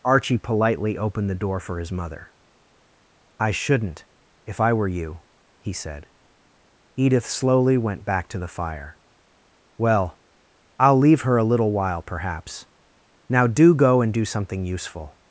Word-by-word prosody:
Archie 130 -1 +3
politely 110 -2 -1
opened 105 -1 -3
the 95 - -4
door 95 0 -4
for 90 -2 -9
his 85 +1 -9
mother. 85 -5 -10 1.1
'I 110 0 0
shouldn't, 110 - -2 0.4
if - - -12
I 115 +1 +3
were 110 -3 0
you,' 85 -3 -7 0.4
he - - -8
said. 75 -2 -10 0.9
Edith 130 -3 +2
slowly 130 0 +2
went 105 -4 -4
back 95 -3 -2
to - - -8
the 90 - -8
fire. 80 -5 -10 0.8
'Well, 110 -6 0 0.6
I'll 135 +1 +7
leave 150 +2 +6
her 125 -1 +2
a 115 - +3
little 115 -1 +2
while, 95 -4 -2
perhaps. - - -9 0.6
Now 125 0 +4
do 160 +9 +7
go 130 -3 +5
and 110 -2 0
do 115 -1 -1
something 95 -3 -5
useful.' 85 -4 -9
105 Hz, 150 wpm, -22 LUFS, 90-125 Hz, 1.1 s, I'll